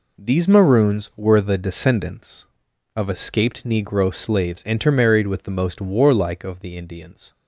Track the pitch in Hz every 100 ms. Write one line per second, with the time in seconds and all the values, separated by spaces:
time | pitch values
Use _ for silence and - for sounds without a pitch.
0 | _ - 101 147 170 202 175 120 107 104
1 | - - 107 107 101 98 95 - 131 117
2 | 87 95 - - _ _ _ _ _ -
3 | 101 92 - - 113 - 120 110 101 101
4 | 95 - - 107 87 82 - 110 151 135
5 | 117 110 101 95 - 92 92 - 95 101
6 | 147 117 87 85 98 90 92 87 85 85
7 | 85 - - _